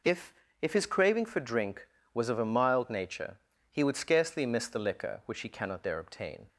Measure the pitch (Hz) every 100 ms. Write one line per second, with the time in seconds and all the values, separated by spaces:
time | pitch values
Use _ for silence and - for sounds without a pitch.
0 | - 175 - _ _ _ 156 208 196 -
1 | 190 220 226 170 123 117 101 98 - _
2 | _ 117 117 113 110 117 127 127 120 104
3 | 92 - - - _ _ _ - 143 135
4 | - 160 160 - 127 117 - 117 104 95
5 | - 73 - 110 113 - 98 92 95 80
6 | 82 - 90 50 -